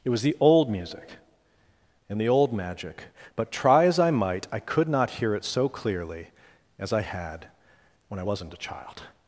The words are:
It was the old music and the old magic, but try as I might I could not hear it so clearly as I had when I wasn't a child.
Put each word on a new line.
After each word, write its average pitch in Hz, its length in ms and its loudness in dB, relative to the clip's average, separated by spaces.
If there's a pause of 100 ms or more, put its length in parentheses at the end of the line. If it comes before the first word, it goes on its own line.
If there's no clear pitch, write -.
It 131 60 -2
was 117 120 2
the 143 180 2
old 151 300 6
music - 480 -8 (920)
and 101 100 -4
the 113 100 2
old 135 240 4
magic, 90 500 -8 (320)
but 113 160 -4
try 139 340 6
as 180 140 2
I 170 120 4
might 95 400 0
I 113 80 -6
could 160 300 0
not 131 220 2
hear 110 240 -2
it 101 100 -8
so 131 240 0
clearly 85 600 -6 (500)
as 98 120 -6
I 110 100 0
had 82 460 -10 (600)
when 98 120 -8
I 90 40 -6
wasn't 90 320 -4
a - 40 -18
child. - 460 -14 (240)